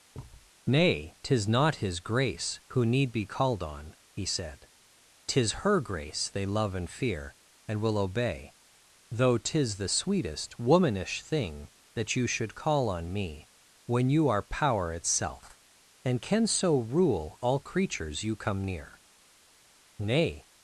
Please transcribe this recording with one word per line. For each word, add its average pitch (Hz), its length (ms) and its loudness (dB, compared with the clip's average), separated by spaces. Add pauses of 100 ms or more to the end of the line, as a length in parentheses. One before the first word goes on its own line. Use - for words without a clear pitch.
(680)
"Nay, 117 540 2
'tis 113 260 2
not 131 280 4
his 90 240 -4
Grace 113 600 -2 (120)
who 120 160 2
need 127 240 4
be 107 160 -2
called 127 340 0
on," 76 340 -10 (140)
he 98 160 -6
said; 78 420 -6 (600)
"'tis 117 360 0
her 202 160 4
Grace 82 500 -4
they 98 180 -4
love 104 260 0
and 90 160 -4
fear, 80 460 -4 (320)
and 107 140 -2
will 107 180 2
obey; 98 560 -2 (560)
though 120 260 4
'tis 117 400 -2
the 98 120 -4
sweetest, - 680 -2
womanish 120 640 4
thing 82 480 -4 (240)
that 110 220 -4
you 127 100 2
should 110 300 -4
call 143 340 0
on 85 240 -4
me 82 340 -6 (380)
when 123 240 2
you 151 180 4
are 104 140 4
power 104 500 0
itself, - 680 -4 (440)
and 123 200 0
can 220 240 2
so 165 320 4
rule 117 640 2
all 127 180 2
creatures 82 640 -4
you 107 120 -2
come 98 300 -2
near." 87 360 -8 (1000)
"Nay 107 480 0 (180)